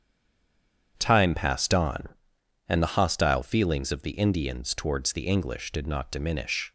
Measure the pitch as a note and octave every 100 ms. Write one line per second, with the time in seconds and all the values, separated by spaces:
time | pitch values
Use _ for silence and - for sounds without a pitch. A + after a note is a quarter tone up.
0 | _ _ _ _ _ _ _ _ _ _
1 | - A2+ F2+ D#2 D2+ C2+ - F#2 D#2 -
2 | - - _ _ _ _ - F2 D#2+ -
3 | F2+ - D#2 C2+ - A2 F#2 D2 C2+ C#2
4 | D#2 C2 G#2 F2+ C2+ B1+ B1 - D#2 C#2+
5 | C2 - C2+ G2 C2 A#1 - - D2 D2
6 | - C#2 D#2 D2+ A1+ - -